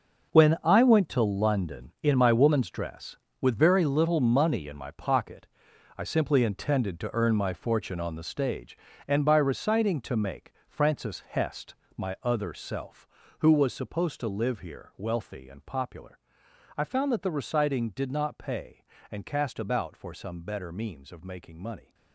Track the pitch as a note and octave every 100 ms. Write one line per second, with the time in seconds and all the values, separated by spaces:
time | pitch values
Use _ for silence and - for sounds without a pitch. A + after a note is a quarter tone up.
0 | _ _ _ D#3 D#3 D#3+ D#3+ G3+ B3+ A3
1 | F3+ - G#2 G2 G#2+ G2+ E2+ C#2 - _
2 | D3 C3+ B2 A#2 D3 C#3+ A#2 - E2 -
3 | - - _ _ C3 G#2+ E3 F#3+ D#3 C#3
4 | E3 E3 A#2+ B2 D#3+ A2+ C#2+ D2 C#2 -
5 | - C3+ - G2 _ _ _ _ _ -
6 | F#2 D#3+ D3 C#3 A#2 G2 - C#3 G#2+ E2+
7 | A2 A2+ A#2 G#2+ G2 F2+ A#2+ A2+ - F2
8 | E2+ D#2+ E2 - C3+ C#2+ A#1+ - - -
9 | - C#3+ D3 D3+ C3+ B2+ - A3 G#3+ E3
10 | - A#2 G2+ C2 - _ _ - D3 D3
11 | A2 - - - F2+ - - - _ -
12 | F#2 F#2+ B2 A#2+ F#2+ - - G2+ F#2+ -
13 | _ _ - _ D#3 D3+ C3+ - B2+ E3
14 | F3 - A#2 G2 A#2+ A#2 F2+ C2+ - -
15 | G#2+ A#2 - C#2 C2 C#2 - C3 B2+ -
16 | A#1 _ _ _ _ _ _ - D3+ C4
17 | C#4 A#3 F#3 D3+ - D3+ D3 C3+ A#2 G2
18 | C3+ D3 D3 - - A2+ C2+ - _ -
19 | - G2+ - D3 C#3+ - G2+ B2 E2 -
20 | F#2 D#2+ G2 F2 E2+ G#2 F2 F2 A2+ D2
21 | C2+ E2+ F2+ F#2 - E2 G#2 G#2+ _ _
22 | _